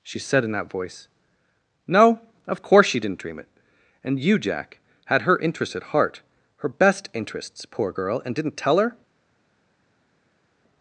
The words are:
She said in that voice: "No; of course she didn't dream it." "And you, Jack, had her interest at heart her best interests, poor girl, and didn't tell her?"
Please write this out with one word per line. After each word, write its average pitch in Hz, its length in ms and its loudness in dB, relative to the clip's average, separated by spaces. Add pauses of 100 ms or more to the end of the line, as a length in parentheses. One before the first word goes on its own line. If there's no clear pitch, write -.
She - 160 -12
said 135 240 0
in 110 80 -4
that 98 180 -6
voice: 92 380 -10 (800)
"No; 220 340 6 (260)
of - 140 -6
course 196 260 6
she - 120 -2
didn't 104 200 -6
dream 80 200 -10
it." - 80 -18 (560)
"And 135 160 -4
you, 175 200 2
Jack, 87 400 -6 (260)
had 135 180 0
her 175 160 4
interest - 360 -4
at 92 80 -8
heart - 380 0 (360)
her 147 120 -6
best 185 460 2
interests, - 520 -10
poor 95 280 -4
girl, 95 340 -4
and 123 100 -8
didn't 117 220 -6
tell 147 220 0
her?" 233 180 -2 (1800)